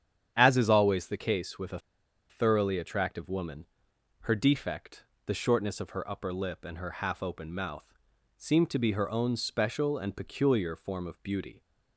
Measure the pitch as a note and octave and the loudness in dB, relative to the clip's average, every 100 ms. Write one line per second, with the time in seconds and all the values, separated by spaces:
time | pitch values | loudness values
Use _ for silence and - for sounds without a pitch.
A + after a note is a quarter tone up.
0 | _ _ _ - B2+ B2+ G#2+ G#2+ G2+ F#2+ | _ _ _ 6 6 6 6 6 6 2
1 | - G2+ - G2 F2 - F#2 F2 _ _ | -2 -6 -2 -2 -2 -8 -8 -8 _ _
2 | _ _ _ _ A2+ G#2+ G2+ F#2 E2 G#2 | _ _ _ _ 2 4 2 0 -2 -2
3 | F#2 - E2 F#2+ E2+ D2 - _ _ _ | -2 -4 -6 -4 -4 -8 -16 _ _ _
4 | _ _ - A2 C3+ C#3+ - D#2+ - - | _ _ -2 2 4 2 -2 -8 -12 -20
5 | _ _ - F#2+ - A#2 G2+ - F#2+ F#2+ | _ _ -6 -2 2 2 2 -6 -8 -8
6 | - G2+ F#2+ F#2 F#2+ E2 E2+ E2 F2+ - | -8 -6 -6 -4 -4 -6 -10 -8 -10 -6
7 | G2 F2+ F#2 E2+ D#2+ F2+ F2+ D2 _ _ | -4 -4 -6 -6 -8 -6 -6 -8 _ _
8 | _ _ _ _ - D#3+ E3 C3+ A#2 G2+ | _ _ _ _ 0 2 2 0 0 0
9 | G2+ A2+ A#2+ A#2 - - G#2+ - D3 D3 | -2 0 0 -2 -4 -2 -2 0 -2 -2
10 | G2 - - - C#3 A#2+ E2+ D#2+ - F#2 | -4 -6 -12 0 2 4 0 -6 -6 -6
11 | F2 - G2 G2 - - _ _ _ | -6 -10 -4 -4 -4 -16 _ _ _